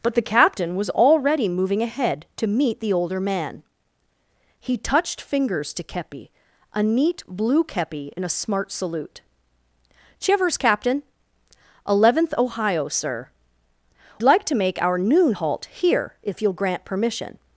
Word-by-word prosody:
But 235 0 0
the 235 - +4
captain 200 -6 +3
was 200 +2 -2
already 285 -2 +4
moving 190 +3 -1
ahead 235 - -2
to 225 - -1
meet 235 +2 +1
the 220 -3 -1
older 180 +1 -1
man. 195 0 -4 1.0
He 255 -1 -3
touched 305 +8 0
fingers 275 -2 -2
to - - -6
kepi - - -10 0.4
a 210 - -1
neat 265 +12 +1
blue 225 - +1
kepi 160 - -6
in 185 - -5
a 180 - -4
smart 195 +2 -2
salute. 165 -5 -6 1.0
"Chivers, 375 -3 +2
Captain, 245 +3 +2 0.8
Eleventh 235 +11 +4
Ohio, 220 - 0
sir. - - -3 0.9
Like 320 +11 +6
to 300 - -1
make 185 -4 0
our 180 +1 +1
noon 275 - +4
halt 215 - -3
here 360 -2 0
if 205 +1 -6
you'll 205 -3 +2
grant 185 -1 -3
permission." 225 +4 -4
220 Hz, 140 wpm, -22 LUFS, 190-270 Hz, 1.0 s, Like